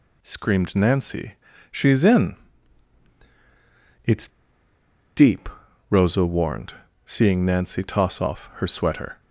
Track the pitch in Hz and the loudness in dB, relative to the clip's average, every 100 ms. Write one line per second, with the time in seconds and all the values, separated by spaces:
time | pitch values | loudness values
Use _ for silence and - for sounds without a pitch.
0 | _ _ - - - 95 87 98 107 135 | _ _ -16 -6 0 0 0 0 2 0
1 | - - - - _ - _ - 139 135 | -4 -10 -12 -18 _ -20 _ 0 2 4
2 | 175 240 92 - - _ _ _ _ _ | 4 4 2 -6 -20 _ _ _ _ _
3 | _ _ _ _ _ _ _ _ _ _ | _ _ _ _ _ _ _ _ _ _
4 | - 107 - _ _ _ _ _ _ _ | -2 -2 -2 _ _ _ _ _ _ _
5 | _ - 139 87 - - _ _ _ 98 | _ 4 4 4 -8 -18 _ _ _ 2
6 | 90 98 87 85 78 55 - - _ _ | 2 2 0 0 -2 -4 -12 -20 _ _
7 | - - 107 90 92 90 90 - 95 - | -12 0 2 2 0 0 -2 -6 -4 -2
8 | 92 - 85 - - - 92 - 82 76 | -2 -2 -4 -6 -16 -8 -8 -2 -4 -4
9 | - - _ | -12 -16 _